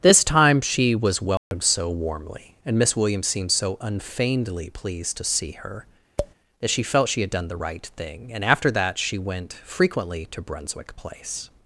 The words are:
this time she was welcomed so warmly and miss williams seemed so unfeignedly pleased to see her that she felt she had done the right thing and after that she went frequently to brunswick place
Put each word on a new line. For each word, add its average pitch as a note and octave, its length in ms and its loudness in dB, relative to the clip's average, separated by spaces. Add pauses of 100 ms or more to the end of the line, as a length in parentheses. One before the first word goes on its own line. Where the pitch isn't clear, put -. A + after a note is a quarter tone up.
this F#3+ 220 8
time D3 380 6
she B2 340 2
was G#2+ 260 2
welcomed F#2 400 -2
so - 260 2
warmly D#2+ 680 -6 (100)
and A#2+ 100 0
miss A#2 200 2
williams G#2 320 0
seemed F#2+ 240 -2
so F#2+ 300 0
unfeignedly G#2+ 880 -4
pleased F2 480 -6
to - 80 -10
see - 280 -4 (100)
her G2 240 -12 (720)
that A#2 100 -2
she - 140 0
felt C3 260 2
she - 120 -2
had F#2+ 100 -2
done F2 160 -2
the F2 100 -8
right E2 400 -8
thing A#2 380 -10
and A2 120 -6
after F3 280 4
that F#2 260 0
she - 180 -4
went F#2 360 -6
frequently F2 800 -2
to G2 100 -10
brunswick - 560 -10
place - 540 -12 (160)